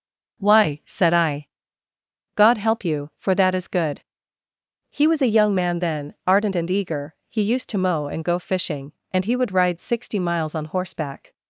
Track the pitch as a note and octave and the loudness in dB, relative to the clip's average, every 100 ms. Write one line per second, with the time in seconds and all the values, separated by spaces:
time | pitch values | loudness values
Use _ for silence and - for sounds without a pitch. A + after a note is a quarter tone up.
0 | _ _ _ _ G3 G#3+ F#3 C#3+ - - | _ _ _ _ 4 4 4 -2 -12 0
1 | E3+ E3+ D#3+ C#3+ - _ _ _ _ _ | 2 4 0 -2 -10 _ _ _ _ _
2 | _ _ _ - G#3+ A#3 G#3+ A3+ F3 D3 | _ _ _ 4 4 4 0 0 -2 -2
3 | D3 _ - F#3 F#3 F#3 - F3+ D#3+ C#3+ | -4 _ -2 2 2 0 -2 -2 -2 -4
4 | _ _ _ _ _ _ _ _ _ - | _ _ _ _ _ _ _ _ _ 0
5 | D4+ D#4+ B3+ G#3+ G#3+ F#3+ F3+ F3 E3+ D3+ | 2 4 2 4 2 2 0 -2 -2 -4
6 | C#3+ - - F#3+ G3+ F3+ E3 G3 F#3 D3 | -8 -6 0 2 2 -2 0 -2 -2 -6
7 | D3 _ _ - G3+ B3 - G3+ F#3 D#3+ | -6 _ _ -2 0 -2 -2 -2 0 0
8 | D3 D#3+ D#3+ F3 - F#3 - D3 C#3 _ | -2 -4 -2 -2 -2 -4 -2 -6 -8 _
9 | _ F#3 F#3+ B3 B3 F#3 F3+ F3 - A#3 | _ -4 -2 -2 0 2 0 -2 -4 -4
10 | - G3+ F3 E3+ D#3 D#3+ D3+ F#3 F3+ - | -2 -2 -2 -2 -2 -4 -4 -4 -4 -6
11 | C#3+ C3+ - _ | -8 -8 -18 _